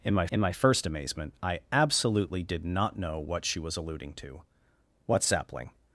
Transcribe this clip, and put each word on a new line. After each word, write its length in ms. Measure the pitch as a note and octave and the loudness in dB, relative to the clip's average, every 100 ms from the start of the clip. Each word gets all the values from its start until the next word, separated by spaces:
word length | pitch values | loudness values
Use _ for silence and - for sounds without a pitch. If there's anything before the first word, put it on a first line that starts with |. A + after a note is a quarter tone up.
In 100 | A2 | 4
my 140 | G2+ F2 | 2 4
in 100 | G#2+ | 2
my 140 | G2 | 2
first 340 | F2+ C3 B2+ F2 | 4 4 4 0
amazement 480 | D#2 C#2+ - D2+ - | -4 -6 -8 -8 -6
I 180 | F#2 F2 _ | -4 -4 _
absolutely 680 | C3+ D3+ - A#2+ G#2 F#2+ F#2 | 2 4 2 2 2 2 -2
did 240 | F2 E2+ E2 | -2 -4 -2
not 320 | F#2 G#2 G#2 | 0 0 0
know 220 | F2 D#2 | -4 -4
what 260 | D2+ E2+ - | -4 -4 -4
she 140 | F2+ | -4
was 180 | D#2+ E2+ | -4 -6
alluding 360 | D#2+ D#2 C#2+ | -6 -8 -10
to. 280 | D2+ C#2+ C2+ - _ _ _ _ _ - | -12 -14 -16 -18 _ _ _ _ _ 0
"What 160 | G#2 | 2
sapling?" 480 | - F2 - C2 B1 _ _ | 4 0 -2 -10 -12 _ _